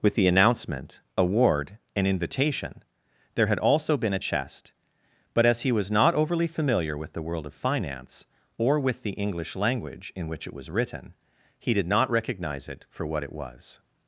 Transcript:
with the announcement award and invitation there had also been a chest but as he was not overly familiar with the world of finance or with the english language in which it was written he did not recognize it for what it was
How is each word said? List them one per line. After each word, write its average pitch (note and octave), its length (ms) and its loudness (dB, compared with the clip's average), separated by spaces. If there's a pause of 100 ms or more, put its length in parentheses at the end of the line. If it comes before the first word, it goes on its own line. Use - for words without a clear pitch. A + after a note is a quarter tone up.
with G#2 140 4
the F#2+ 120 4
announcement F2+ 720 2 (160)
award F#2 600 2 (180)
and F#2+ 120 2
invitation F#2+ 760 -2 (520)
there A2 120 4
had G#2 120 2
also C#3+ 380 2
been A2+ 160 0
a F#2+ 60 -2
chest - 540 -6 (640)
but A#2 120 4
as A#2+ 160 4
he C3 100 0
was G2+ 200 0
not A2+ 240 4
overly E3 320 0
familiar G2 500 0
with D#2+ 160 -8
the E2+ 80 -4
world D#2+ 240 -4
of D2 80 -10
finance D#2 720 -6 (320)
or C3+ 220 2
with C3 240 -2
the G#2 80 -2
english F#2 440 -4
language F#2 600 -4
in E2+ 140 -4
which D#2+ 180 -6
it - 60 -10
was C#2 160 -12
written E2+ 460 -4 (440)
he - 140 -2
did G2 140 2
not A2 220 2
recognize F#2 600 -2
it C#2+ 200 -12
for - 160 -6
what D2+ 180 -2
it - 100 -8
was B1+ 480 -12 (260)